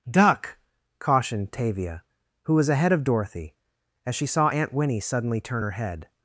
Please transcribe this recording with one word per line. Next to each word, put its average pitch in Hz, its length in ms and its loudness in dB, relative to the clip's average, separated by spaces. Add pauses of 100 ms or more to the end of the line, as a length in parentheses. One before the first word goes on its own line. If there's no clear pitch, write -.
"Duck!" 180 480 2 (400)
cautioned 120 540 0
Tavia, 95 500 -4 (420)
who 160 120 2
was 151 140 4
ahead 156 220 4
of 165 120 2
Dorothy, 104 520 -2 (480)
as 123 120 -4
she 151 100 -2
saw 151 240 2
Aunt 151 260 -2
Winnie 135 280 0
suddenly 117 400 -2
turn 113 240 -6
her 104 80 -2
head. 92 400 -8 (160)